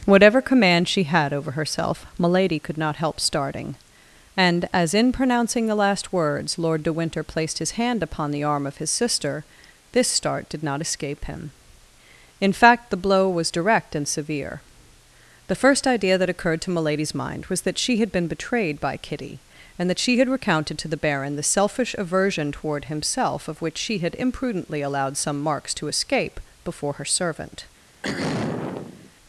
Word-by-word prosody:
Whatever 205 +6 +9
command 185 -10 +5
she 195 - +3
had 155 -3 +2
over 145 0 -4
herself, 155 0 -3
Milady 180 -2 +2
could 170 +2 -9
not 155 -1 -2
help - - -3
starting; - - -2 0.6
and 180 -1 +4
as 175 -1 +2
in 235 +4 +5
pronouncing 240 -2 +1
the 215 - 0
last 200 -1 +1
words 155 -6 -1
Lord 160 -2 -1
de 165 - -1
Winter 165 -1 -4
placed 160 0 -4
his 160 - -2
hand 235 0 -1
upon 155 -2 -4
the 145 0 -4
arm 145 -1 -1
of 140 0 -8
his 155 0 -4
sister, 150 -10 0 0.5
this 250 0 +3
start - - 0
did 160 -1 -9
not 140 -1 -3
escape 150 -3 -5
him. 160 -3 -12 0.9
In 195 0 +3
fact, 235 +3 +7
the 200 - -2
blow 190 0 +3
was 165 -3 0
direct 185 0 +1
and 145 -2 -3
severe. 150 -2 -4 0.8
The 190 - -1
first 275 +6 +5
idea 210 -8 +3
that 185 -1 +1
occurred 165 -2 -2
to 185 - -5
Milady's 155 -3 -1
mind 140 - -7
was 185 -3 -2
that 190 - -3
she 250 -2 +2
had 225 -2 0
been 180 -2 -1
betrayed 165 -1 -3
by - - -3
Kitty, - - -11 0.4
and 175 - -2
that 180 0 -1
she 250 -1 +3
had 265 0 +4
recounted 160 - -1
to - - -5
the 165 0 -4
baron 145 -1 -2
the 150 - -6
selfish 205 - +2
aversion 190 -5 0
toward 145 0 -6
himself 155 - -2
of 155 0 -10
which 160 -2 -5
she 220 -4 -2
had 170 -1 -3
imprudently 240 - -4
allowed 140 -1 -3
some 145 0 -2
marks 150 0 -3
to - - -7
escape - - -1 0.2
before 145 -4 -6
her 145 0 -12
servant. 170 0 -2
170 Hz, 175 wpm, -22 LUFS, 150-200 Hz, 0.9 s, Whatever